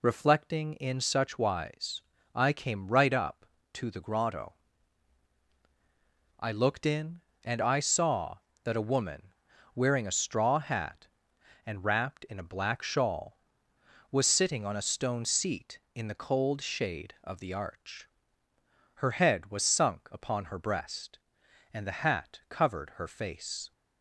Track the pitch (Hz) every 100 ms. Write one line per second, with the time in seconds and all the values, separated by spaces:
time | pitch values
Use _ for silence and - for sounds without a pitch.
0 | 120 - 147 156 _ 156 156 - 135 131
1 | - 135 135 - 107 90 78 - - -
2 | _ _ _ 117 135 147 131 104 95 123
3 | 139 127 78 - _ _ _ - 117 95
4 | 80 107 113 78 50 _ _ _ _ _
5 | _ _ _ _ _ _ _ _ _ _
6 | _ _ _ _ 113 107 127 - 151 151
7 | 156 170 _ _ - 120 113 139 - -
8 | 165 110 76 - _ _ 117 110 107 131
9 | 92 73 92 _ _ - - - 127 139
10 | 101 - - 110 113 147 147 117 76 -
11 | - _ _ _ - - - 101 101 107
12 | 131 - - 98 87 92 101 - - 147
13 | 117 80 - _ _ _ _ _ _ -
14 | _ 135 135 - 185 131 101 104 - -
15 | 131 120 117 - 190 - - - _ -
16 | 110 104 - 135 135 143 - - 104 80
17 | - - - 95 92 95 101 - - -
18 | - _ _ _ _ _ _ _ _ -
19 | 131 - 175 95 98 101 - - 143 90
20 | - - - 104 95 95 107 98 - -
21 | - - _ _ _ - _ 113 98 -
22 | 156 101 - - _ - 156 87 76 -
23 | 82 - 104 76 - - - _ _ _